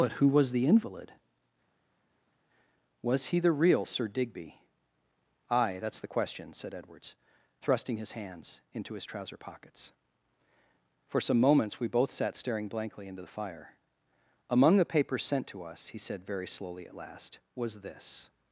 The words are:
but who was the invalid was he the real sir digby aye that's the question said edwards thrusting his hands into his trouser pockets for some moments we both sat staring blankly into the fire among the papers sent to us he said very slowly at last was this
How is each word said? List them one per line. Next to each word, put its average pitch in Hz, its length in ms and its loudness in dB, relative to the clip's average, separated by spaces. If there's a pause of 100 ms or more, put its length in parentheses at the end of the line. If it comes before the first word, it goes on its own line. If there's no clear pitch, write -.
but 123 120 0
who 139 140 4
was 139 220 6
the 123 160 2
invalid 101 460 4 (1900)
was 123 240 2
he 175 140 2
the 170 120 4
real 147 320 4
sir 113 240 -4
digby 104 540 -6 (880)
aye 110 300 2
that's 107 200 -6
the - 80 -10
question 87 460 -2
said 95 200 -10
edwards 87 400 -14 (460)
thrusting 123 380 2
his 110 140 -8
hands 92 500 -10 (100)
into 110 220 -6
his 101 100 -8
trouser 98 320 -8
pockets - 560 -14 (1120)
for 135 140 0
some 120 220 4
moments 127 360 4
we 117 100 -2
both 123 220 2
sat 107 280 -2
staring 107 320 -4
blankly 107 360 -6
into 95 140 -10
the 90 80 -12
fire 87 480 -10 (720)
among 139 300 6
the 180 80 4
papers 139 400 0
sent 135 220 -2
to 92 140 -12
us 85 260 -12
he 107 100 -12
said 95 280 -8
very 95 220 -6
slowly 90 400 -10
at - 80 -18
last 85 420 -14 (160)
was 110 280 -6
this - 480 -14 (220)